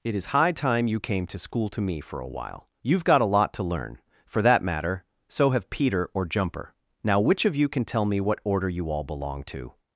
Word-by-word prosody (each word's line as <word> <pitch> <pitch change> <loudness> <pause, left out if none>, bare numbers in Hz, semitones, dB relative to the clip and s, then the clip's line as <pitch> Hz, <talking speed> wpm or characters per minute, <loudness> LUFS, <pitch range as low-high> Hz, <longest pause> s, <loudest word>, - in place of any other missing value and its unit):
"It 115 -2 -3
is 95 - -3
high 155 +5 +4
time 120 -7 +1
you 110 0 -1
came 95 -2 -3
to - - -10
school 110 -3 -3
to 105 +1 -6
me 90 -6 -3
for - - -10
a 65 - -8
while. 65 -2 -10
You've 170 +8 +1
got - - +6
a - - +4
lot 105 0 +3
to 100 - -4
learn. 85 -2 -5 0.3
For - - -1
that - - +6
matter, 90 +1 -3 0.2
so 140 -2 +3
have 120 -7 -1
Peter 95 -11 0
or 95 -1 -1
Jumper. 95 +1 -3 0.3
Now 100 -2 +3
which 185 - +3
of 205 -8 +3
you 145 0 +3
can 130 -4 -2
tell 110 -2 0
me 100 -1 0
what 105 +2 0
order 100 -2 0
you 90 -2 -4
all 75 -1 -2
belong 70 -1 -7
to?" 65 -2 -11
100 Hz, 240 wpm, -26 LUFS, 85-120 Hz, 0.3 s, got